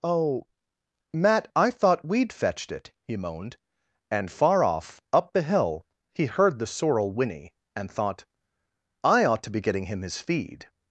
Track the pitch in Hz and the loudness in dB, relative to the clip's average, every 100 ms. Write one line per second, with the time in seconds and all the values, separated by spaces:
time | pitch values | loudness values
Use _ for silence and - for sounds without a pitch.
0 | 170 170 156 127 - _ _ _ _ _ | 0 0 0 -2 -6 _ _ _ _ _
1 | _ 160 196 220 - 156 220 - 190 175 | _ 0 2 2 0 2 2 4 4 4
2 | 151 226 247 - 98 - - 90 - _ | 0 -2 -2 -2 -2 -2 -10 -12 -12 _
3 | - 110 87 80 104 - _ _ _ _ | -10 -6 -6 -8 -12 -16 _ _ _ _
4 | _ 107 95 - 151 190 117 80 - - | _ -4 -4 2 2 4 2 0 -6 -20
5 | _ 160 180 190 156 196 92 78 _ _ | _ 0 2 -2 0 0 0 -4 _ _
6 | _ - 147 - 196 120 113 - 160 117 | _ -4 -2 2 2 2 -8 -2 0 0
7 | 101 101 127 78 80 _ _ - 98 - | 0 0 -2 -4 -16 _ _ -10 -8 -4
8 | 104 95 _ _ _ _ _ _ _ _ | -4 -4 _ _ _ _ _ _ _ _
9 | 143 233 170 110 - 107 104 98 92 98 | 2 4 4 0 -2 -2 -2 -2 -4 -6
10 | 92 - - 170 95 - - _ _ | -8 -8 -4 -4 -4 -14 -20 _ _